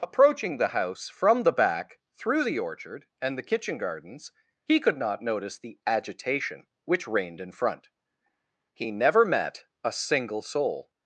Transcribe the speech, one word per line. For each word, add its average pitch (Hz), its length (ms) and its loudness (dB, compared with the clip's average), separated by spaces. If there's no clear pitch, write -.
Approaching 262 540 4
the 113 120 2
house 95 400 -4
from 226 340 2
the 170 80 6
back 92 480 0
through 294 280 0
the 196 140 -2
orchard 90 480 -8
and 131 160 -4
the 127 60 -8
kitchen 214 340 -2
gardens, 90 540 -8
he 311 160 2
could 170 180 2
not 107 240 -2
notice 104 380 -4
the 117 260 -16
agitation 110 800 -2
which 180 220 0
reigned 90 320 -2
in 92 120 -10
front. - 380 -2
He 117 180 -6
never 143 340 4
met 107 400 -2
a 117 80 0
single 107 500 -2
soul. - 500 -4